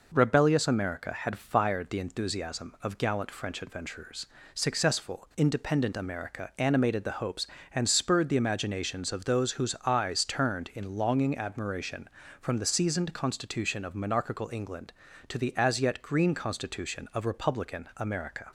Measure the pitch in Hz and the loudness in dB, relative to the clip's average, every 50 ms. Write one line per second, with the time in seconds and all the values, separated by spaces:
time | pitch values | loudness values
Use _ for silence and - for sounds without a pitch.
0 | _ - - 139 123 117 - 143 147 151 156 151 - - 127 110 101 92 85 - | _ 2 4 4 6 8 8 6 8 8 6 4 4 4 2 2 2 0 -2 -4
1 | - - - - - 117 107 - - - - 113 104 107 98 90 90 - - 98 | -6 -8 -6 -4 -4 -4 -6 -6 -10 2 2 2 4 4 0 -2 -4 -4 -4 -4
2 | 92 82 - - 107 95 98 98 85 80 80 - 87 87 - _ - 107 98 _ | -4 -4 -4 -4 -2 -2 -2 -4 -6 -6 -8 -10 -10 -12 -12 _ -6 -6 -2 _
3 | 120 110 104 101 98 - - - - 95 85 - 92 90 - 90 87 - - 82 | 0 0 0 -2 -4 -6 -8 -8 -8 -6 -6 -6 -10 -10 -10 -10 -10 -10 -10 -12
4 | 78 - - - - _ - - - - - - - 151 - - - 160 - - | -16 -14 -12 -12 -14 _ -16 -20 -20 -14 -8 -2 -2 0 0 2 2 2 2 2
5 | - - - - - _ _ - 151 147 143 143 - - 151 147 123 107 92 107 | -4 -8 -10 -10 -10 _ _ 4 4 4 4 2 0 0 2 2 2 2 0 -4
6 | 95 92 87 85 85 - - - 95 - _ - 131 135 143 131 123 120 110 107 | -4 -4 -6 -6 -8 -8 -10 -10 -12 -12 _ 0 2 4 6 6 4 4 2 0
7 | 98 101 - - 113 98 92 - - - - - - - - 131 120 107 - - | -4 -4 -4 -4 -6 -6 -4 -6 -8 -8 -8 -20 -20 -6 -2 -2 2 2 2 2
8 | - - 180 175 165 139 143 131 117 113 104 101 - 104 101 95 90 - - 92 | 4 4 4 4 4 2 2 2 2 2 0 0 -2 -2 -2 -2 -4 -4 -4 -6
9 | 92 - 107 92 - - 123 123 127 123 - - 127 117 - - - 127 127 123 | -6 -6 -6 -4 0 2 2 2 2 0 0 -2 -2 -2 -2 -2 0 0 2 2
10 | 107 92 87 - - - - - 135 123 101 90 85 - - 117 101 95 95 104 | 0 0 0 -2 -2 -2 0 0 0 0 0 -2 -6 -8 -8 -8 -8 -6 -2 0
11 | 107 117 127 135 135 135 143 - 107 104 101 107 107 101 95 90 85 - - 92 | 2 4 4 4 4 2 0 -2 -4 -6 -4 -4 -4 -4 -4 -4 -6 -6 -8 -10
12 | 90 - _ - - - - - - - 123 110 101 - - - 175 170 151 175 | -12 -14 _ -20 -20 -20 -20 -8 -2 0 0 0 2 2 2 2 2 2 2 0
13 | 175 160 156 - - 131 - - - - - 120 104 - - 107 95 90 87 104 | -2 -2 -2 -2 -2 -2 -2 -4 -8 -6 -4 -2 -2 -2 -2 -4 -6 -6 -4 -4
14 | 101 101 110 117 - - 107 - 110 - 117 110 101 95 92 85 - - - _ | -2 2 2 2 2 0 -4 -4 -4 -4 -4 -6 -6 -6 -8 -10 -10 -14 -20 _
15 | - - - - - _ - 123 123 - - - 120 131 120 123 131 123 - - | -20 -20 -20 -20 -12 _ -2 -2 -2 0 4 4 4 4 4 4 2 2 0 -2
16 | - - 143 151 170 175 156 - - 117 101 - - 98 - - 87 - - - | -6 -2 2 4 4 4 2 2 -2 -4 -4 -4 -6 -8 -6 -6 -6 -6 -6 -8
17 | - - - 113 104 113 104 - - 156 131 117 92 - - 85 85 - - - | -10 -6 -6 -2 -2 -2 -4 0 0 0 0 0 -6 -6 -6 -10 -10 -12 -8 -6
18 | 110 104 104 92 82 - - - - - | -4 -2 -2 -2 -4 -6 -10 -12 -12 -10